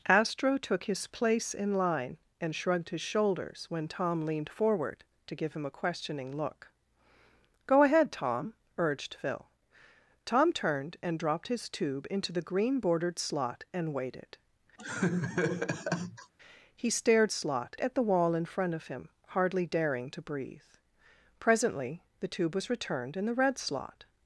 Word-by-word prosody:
Astro 225 Hz, +8 st, +6 dB
took 195 Hz, -8 st, -2 dB
his 195 Hz, -2 st, -2 dB
place 230 Hz, -1 st, +1 dB
in 200 Hz, 0 st, -1 dB
line 165 Hz, -8 st, 0 dB, 0.2 s
and 165 Hz, -2 st, -3 dB
shrugged 180 Hz, 0 st, 0 dB
his 165 Hz, -2 st, -5 dB
shoulders 205 Hz, -1 st, 0 dB
when 160 Hz, -2 st, -4 dB
Tom 170 Hz, -2 st, -1 dB
leaned 155 Hz, -1 st, -3 dB
forward 215 Hz, -2 st, 0 dB, 0.2 s
to 165 Hz, -, -8 dB
give 155 Hz, -1 st, -4 dB
him 155 Hz, -3 st, -6 dB
a 140 Hz, -, -5 dB
questioning 145 Hz, -7 st, -4 dB
look. 150 Hz, 0 st, -6 dB, 1.0 s
"Go 275 Hz, +1 st, +9 dB
ahead, 305 Hz, -1 st, +7 dB
Tom," 220 Hz, -, -3 dB, 0.2 s
urged -, -, 0 dB
Phil. -, -, -6 dB, 0.8 s
Tom 295 Hz, +8 st, +5 dB
turned 150 Hz, -, -1 dB
and 170 Hz, -3 st, -2 dB
dropped 155 Hz, +4 st, -1 dB
his 240 Hz, -3 st, -3 dB
tube 140 Hz, -1 st, -3 dB
into 195 Hz, -1 st, -2 dB
the 175 Hz, 0 st, -1 dB
green 215 Hz, -, +1 dB
bordered 175 Hz, -4 st, +1 dB
slot 140 Hz, -6 st, -2 dB
and 165 Hz, -4 st, -3 dB
waited. 130 Hz, -2 st, -7 dB, 2.4 s
He 240 Hz, -2 st, -1 dB
stared 220 Hz, 0 st, +6 dB
slot 140 Hz, -7 st, -2 dB
at 260 Hz, -1 st, -1 dB
the 260 Hz, -, +5 dB
wall 175 Hz, -6 st, +4 dB
in 165 Hz, 0 st, 0 dB
front 180 Hz, -1 st, -2 dB
of 160 Hz, -, -8 dB
him, 135 Hz, +2 st, -10 dB, 0.2 s
hardly 185 Hz, -1 st, +1 dB
daring 150 Hz, -6 st, 0 dB
to 170 Hz, -, -11 dB
breathe. 145 Hz, -4 st, -8 dB, 0.8 s
Presently, 185 Hz, -, +2 dB, 0.2 s
the 190 Hz, -, -4 dB
tube 170 Hz, -3 st, -1 dB
was 195 Hz, +4 st, -2 dB
returned 150 Hz, -, -3 dB
in 195 Hz, -, -2 dB
the 235 Hz, +1 st, 0 dB
red 265 Hz, 0 st, +3 dB
slot. -, -, -5 dB
175 Hz, 150 wpm, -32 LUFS, 155-215 Hz, 2.4 s, Go